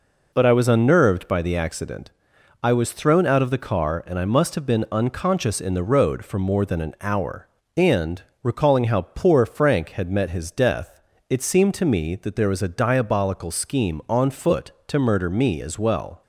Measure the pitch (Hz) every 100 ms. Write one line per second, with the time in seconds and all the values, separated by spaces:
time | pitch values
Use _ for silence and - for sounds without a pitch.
0 | _ _ _ - 123 120 120 117 120 175
1 | 123 87 - 90 85 87 80 - 80 55
2 | - _ _ _ _ _ 120 123 117 -
3 | 151 165 160 135 127 127 - 95 76 82
4 | - 90 92 127 170 - 131 113 110 107
5 | 123 - 180 190 113 - 95 90 90 139
6 | 90 64 - 98 95 101 101 85 80 -
7 | 101 101 76 - - _ _ - 180 104
8 | 80 87 - _ 120 - 147 135 113 107
9 | 90 - 190 147 110 - 147 101 80 -
10 | 87 101 90 90 82 - 123 69 - _
11 | _ _ _ 131 - 185 196 - 175 95
12 | 78 92 110 107 104 95 95 - 117 131
13 | 110 104 98 95 85 - - 139 98 78
14 | - 117 135 - - 78 - _ - 147
15 | 123 101 87 98 135 78 65 82 110 90
16 | 50 -